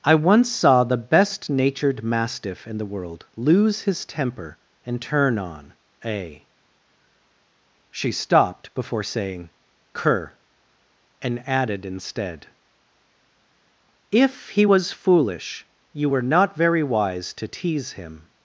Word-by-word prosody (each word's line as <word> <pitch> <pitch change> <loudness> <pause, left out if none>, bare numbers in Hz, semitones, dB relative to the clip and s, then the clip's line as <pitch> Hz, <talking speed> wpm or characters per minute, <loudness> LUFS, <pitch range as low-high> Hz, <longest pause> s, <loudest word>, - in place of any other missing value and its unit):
"I 160 +2 +7
once 205 +10 +5
saw 135 - +5
the 125 +1 0
best 175 - +2
natured 135 -2 0
mastiff 115 -4 -3
in 110 -1 -8
the 110 - -5
world 90 -5 -10
lose 200 - +3
his 195 -5 -2
temper 120 - -6 0.3
and 120 0 -5
turn 135 -2 +1
on 80 -7 -10 0.3
a" 90 -10 -8 1.4
She - - -3
stopped - - +1
before - - -4
saying 90 -3 -6 0.4
"cur," - - 0 0.9
and 120 +1 -5
added 125 -7 -1
instead: 95 -3 -8 1.6
"If 255 +4 +2
he 205 +1 +4
was 190 -3 +4
foolish, 150 - +1 0.2
you 150 -1 -2
were 135 -2 +1
not 175 +10 +3
very 170 0 +3
wise 100 -9 -2
to 110 - -8
tease 155 - -5
him." 80 -3 -15
125 Hz, 120 wpm, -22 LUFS, 100-160 Hz, 1.6 s, I